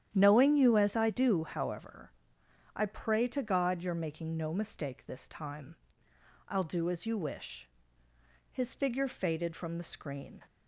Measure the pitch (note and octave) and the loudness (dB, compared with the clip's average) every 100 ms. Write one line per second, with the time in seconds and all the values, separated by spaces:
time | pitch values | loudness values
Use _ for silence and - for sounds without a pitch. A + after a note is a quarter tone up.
0 | _ G3 G3+ G#3+ C#4 D4 B3+ A3 G3+ A#3 | _ 6 8 8 6 6 6 6 2 2
1 | A3 A#3 B3+ F3 D#3+ D#3 C3 G#2 - - | -2 2 2 2 0 -4 -4 -4 -10 -18
2 | - _ _ _ _ _ - - G#3 - | -20 _ _ _ _ _ -16 -4 -4 -4
3 | - A3 B3 C#4+ A3 F#3 F3+ F3+ F3 E3+ | -2 0 2 -2 0 0 2 0 -2 -2
4 | D#3+ - D#3+ D#3+ D#3 F3+ G#3+ - C#3+ B2+ | -4 -4 -4 -2 -2 -2 -4 -4 -6 -6
5 | - B2+ - - D3 D3 C3 E3 _ _ | -12 -12 -12 -10 -10 -10 -14 -18 _ _
6 | _ _ - - - G3 E3+ F3 E3+ F3+ | _ _ -20 -20 -4 -2 0 0 0 -2
7 | A3+ A3+ D3+ G2 - - - _ _ _ | -2 -2 -2 -6 -10 -14 -18 _ _ _
8 | _ _ _ _ _ - B3 - C#4 A#3+ | _ _ _ _ _ -4 -4 0 -2 0
9 | C4+ - F3 D#3+ E3+ E3 E3 E3+ E3+ - | -2 0 -2 0 -2 -4 -6 -6 -6 -8
10 | D3 C#3 C#3 F#3 - _ | -8 -8 -10 -16 -20 _